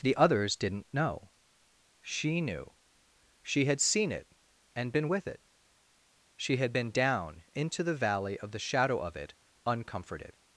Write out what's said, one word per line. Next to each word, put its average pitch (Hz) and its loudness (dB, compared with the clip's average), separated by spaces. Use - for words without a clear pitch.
The 131 4
others 127 6
didn't 98 -4
know. 143 -2
She 160 -2
knew. 90 -4
She 139 2
had 143 2
seen 208 2
it 80 -6
and 120 -4
been 151 0
with 185 -2
it. - -10
She 135 0
had 123 0
been 120 -2
down 101 0
into 156 -4
the 170 0
valley 101 0
of 104 -10
the 107 -8
shadow 131 0
of 85 -6
it 71 -12
uncomforted. 117 -6